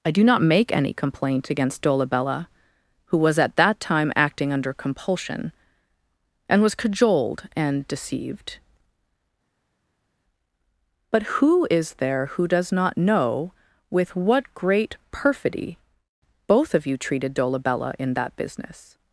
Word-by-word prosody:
I 160 - +1
do 200 +6 +4
not 245 0 +6
make 180 +8 +4
any 140 -2 0
complaint 135 -1 -3
against 140 -2 -2
Dolabella, 135 +2 0 0.6
who 175 - +1
was 160 0 +3
at 160 - +2
that 210 +1 +5
time 155 -2 0
acting 145 0 +2
under 135 -1 -2
compulsion, 140 +7 -5 1.0
and 195 +2 +6
was 215 -1 +3
cajoled 210 -2 +1
and 140 -3 -2
deceived. 140 -1 -8 2.5
But 225 -1 +2
who 320 +9 +3
is 165 -1 +1
there 130 +1 -2
who 175 +3 -2
does 180 +1 0
not 185 -1 0
know 180 -4 +1 0.4
with 180 +1 -1
what 230 +10 +1
great 200 +4 0 0.2
perfidy 280 -1 -2 0.7
both 255 +11 +3
of 155 -3 0
you 135 -1 -2
treated 135 +1 -4
Dolabella 130 -1 -1
in 130 -1 -3
that 125 0 -4
business? - - -11
160 Hz, 130 wpm, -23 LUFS, 135-195 Hz, 2.5 s, not